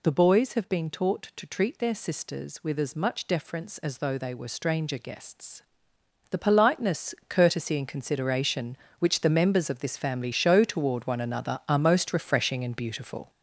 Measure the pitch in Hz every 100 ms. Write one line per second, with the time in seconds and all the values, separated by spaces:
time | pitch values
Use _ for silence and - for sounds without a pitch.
0 | 165 139 180 196 254 - - 180 160 -
1 | 185 220 - - 156 - 190 - 233 214
2 | - 151 - 135 147 - 156 147 143 156
3 | 175 - - 170 - 165 165 - 151 123
4 | 143 131 127 123 120 - 170 160 156 127
5 | - - - - - - _ _ _ _
6 | _ _ _ 190 208 208 220 - 226 160
7 | - - _ - 175 165 - 151 135 143
8 | - 139 131 131 135 - 120 127 _ _
9 | 170 - 156 160 180 185 156 127 139 -
10 | 139 127 123 - 170 190 220 - 139 123
11 | 120 120 120 120 123 127 - 143 160 180
12 | - 160 - 127 - 127 123 117 117 104
13 | - 117 - _